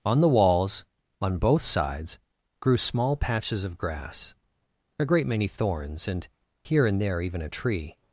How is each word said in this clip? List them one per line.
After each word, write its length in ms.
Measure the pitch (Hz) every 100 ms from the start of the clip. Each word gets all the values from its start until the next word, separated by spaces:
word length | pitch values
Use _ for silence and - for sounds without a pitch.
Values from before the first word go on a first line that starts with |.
On 160 | 101 127
the 80 | 165
walls, 560 | 120 95 90 98 - - _ _ _
on 160 | 98
both 260 | 92 107 160
sides, 580 | - - 71 69 82 - _ _ _ _
grew 160 | 131 123
small 400 | - 120 127 143
patches 480 | - 113 - 110
of 120 | 95 85
grass, 560 | 85 76 64 - - - _ _ _ _ _ -
a 80 |
great 220 | 139 170 131
many 220 | 113 101
thorns, 580 | - 110 80 73 76 -
and 180 | 92 - _ _ _
here 220 | - 156
and 160 | 117 98
there 200 | 101 87
even 200 | 90 87
a 80 | 76
tree. 480 | - 127 95 80 - _